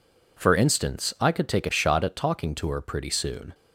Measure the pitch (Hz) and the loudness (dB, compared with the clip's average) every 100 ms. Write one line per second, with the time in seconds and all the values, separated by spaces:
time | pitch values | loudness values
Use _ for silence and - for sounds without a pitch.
0 | _ _ _ _ 95 87 139 - 71 - | _ _ _ _ 4 6 4 2 -2 -2
1 | - - 131 170 170 101 113 - - 80 | -6 0 0 0 0 -2 0 0 2 2
2 | 92 - 151 165 80 76 80 71 - 76 | 0 -2 -4 -2 -4 -4 -4 -4 -4 -6
3 | 69 - 69 64 - - _ | -4 -4 -4 -8 -12 -18 _